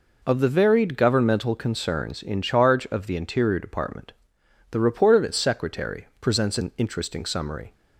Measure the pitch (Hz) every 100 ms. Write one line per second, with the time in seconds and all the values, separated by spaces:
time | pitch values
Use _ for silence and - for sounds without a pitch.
0 | _ _ - 127 131 151 208 226 202 135
1 | 120 131 113 110 123 110 120 113 - 80
2 | 57 - - 101 95 120 127 131 - 110
3 | 98 87 82 127 117 90 - - 69 -
4 | - _ _ _ _ _ _ 113 117 -
5 | 202 226 143 - 135 113 82 - 60 -
6 | - _ - 110 104 - 90 - 113 -
7 | 80 85 87 85 76 73 - _ _